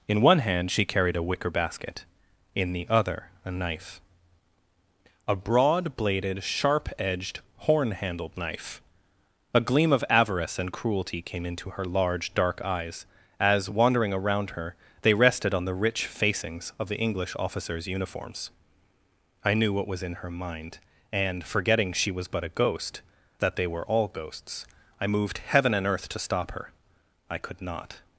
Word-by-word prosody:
In 105 Hz, 0 st, +2 dB
one 185 Hz, +7 st, +10 dB
hand 90 Hz, -7 st, 0 dB
she 105 Hz, +1 st, +4 dB
carried 90 Hz, -1 st, +2 dB
a 85 Hz, -, -1 dB
wicker 90 Hz, +2 st, -2 dB
basket, -, -, -4 dB, 0.5 s
in 90 Hz, -2 st, 0 dB
the 90 Hz, -1 st, -5 dB
other 110 Hz, -1 st, +2 dB, 0.2 s
a 95 Hz, -, -6 dB
knife, 90 Hz, +1 st, -6 dB, 1.3 s
a 105 Hz, -, +3 dB
broad 130 Hz, -, +3 dB
bladed, 95 Hz, -2 st, -1 dB
sharp 145 Hz, +6 st, +2 dB
edged, 95 Hz, 0 st, -3 dB, 0.2 s
horn 150 Hz, -6 st, +3 dB
handled 90 Hz, -3 st, -6 dB
knife. -, -, -6 dB, 0.7 s
A 120 Hz, -, +7 dB
gleam 145 Hz, +6 st, +4 dB
of 130 Hz, -, +4 dB
avarice 105 Hz, -7 st, +4 dB
and 90 Hz, 0 st, -3 dB
cruelty 95 Hz, -5 st, -3 dB
came 85 Hz, +1 st, -7 dB
into 90 Hz, +2 st, -7 dB
her 95 Hz, -1 st, -5 dB
large 90 Hz, -1 st, 0 dB
dark 90 Hz, -1 st, +1 dB
eyes, 85 Hz, -3 st, -4 dB, 0.3 s
as, 100 Hz, -1 st, +4 dB
wandering 115 Hz, -1 st, +4 dB
around 100 Hz, +1 st, 0 dB
her, 85 Hz, +1 st, -7 dB, 0.3 s
they 110 Hz, -, +7 dB
rested 115 Hz, -3 st, +5 dB
on 90 Hz, -1 st, 0 dB
the 95 Hz, -, -2 dB
rich 110 Hz, +4 st, 0 dB
facings 95 Hz, -5 st, -1 dB
of -, -, -3 dB
the -, -, -3 dB
English 105 Hz, -6 st, -2 dB
officers' 85 Hz, 0 st, -4 dB
uniforms. 95 Hz, 0 st, -6 dB, 0.9 s
I 100 Hz, -, +4 dB
knew 110 Hz, -1 st, +3 dB
what 100 Hz, +1 st, -2 dB
was 95 Hz, -1 st, -5 dB
in 90 Hz, -1 st, -5 dB
her 90 Hz, 0 st, -10 dB
mind, 85 Hz, -2 st, -9 dB, 0.3 s
and, 95 Hz, -3 st, 0 dB
forgetting 105 Hz, +2 st, +2 dB
she 95 Hz, +3 st, +2 dB
was 90 Hz, -1 st, -6 dB
but -, -, -3 dB
a -, -, -5 dB
ghost, -, -, -1 dB, 0.4 s
that -, -, +1 dB
they 90 Hz, -, +1 dB
were 85 Hz, -1 st, -5 dB
all 110 Hz, -1 st, +2 dB
ghosts, 80 Hz, -, -9 dB, 0.3 s
I 100 Hz, -, -1 dB
moved 105 Hz, -3 st, 0 dB
heaven 130 Hz, -5 st, +4 dB
and 100 Hz, -1 st, +1 dB
earth 95 Hz, -2 st, -1 dB
to -, -, -6 dB
stop -, -, -2 dB
her. -, -, -10 dB, 0.6 s
I -, -, -4 dB
could -, -, -11 dB
not. -, -, -9 dB
95 Hz, 165 wpm, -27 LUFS, 90-110 Hz, 1.3 s, one